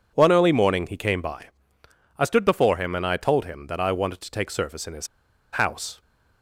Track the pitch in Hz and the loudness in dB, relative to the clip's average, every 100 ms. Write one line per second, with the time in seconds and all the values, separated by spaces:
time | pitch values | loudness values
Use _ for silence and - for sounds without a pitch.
0 | _ - 160 175 175 135 98 92 87 101 | _ 4 6 6 4 4 4 2 -4 -4
1 | 107 92 80 67 - _ _ _ _ _ | -2 -2 -4 -10 -18 _ _ _ _ _
2 | _ - 143 233 202 - 120 90 90 90 | _ -4 0 2 2 2 2 2 -2 -2
3 | 90 90 - 143 92 71 71 85 95 92 | -2 -2 0 0 -2 -14 -10 -4 -2 0
4 | 95 90 - 107 101 - 76 80 - 78 | -2 -4 -12 -8 -6 -4 -6 -8 -12 -12
5 | - _ _ _ _ - 98 73 - - | -14 _ _ _ _ -2 -2 -2 -14 -14
6 | _ _ _ _ | _ _ _ _